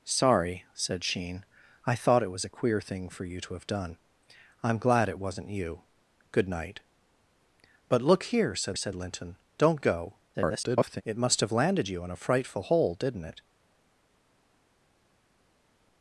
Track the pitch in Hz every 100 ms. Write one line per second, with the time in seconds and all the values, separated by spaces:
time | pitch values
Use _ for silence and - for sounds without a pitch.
0 | - - 135 107 87 90 - - - 92
1 | - 98 87 90 - - - _ - 120
2 | - 123 98 92 - - 123 107 - 95
3 | 90 - 90 90 - 90 - 101 87 82
4 | _ _ _ - - _ 120 113 123 120
5 | 101 95 95 90 80 101 82 82 _ _
6 | _ _ _ 123 95 87 82 - _ _
7 | _ _ _ _ _ _ _ _ _ 123
8 | 135 185 - 240 165 90 - 95 107 92
9 | 90 - 87 90 _ - 151 156 127 85
10 | 85 _ _ - 85 - - 123 - -
11 | 117 107 123 - 107 110 156 190 101 92
12 | 87 90 - 127 127 104 - 165 117 85
13 | 131 110 80 - _ _ _ _ _ _
14 | _ _ _ _ _ _ _ _ _ _
15 | _ _ _ _ _ _ _ _ _ _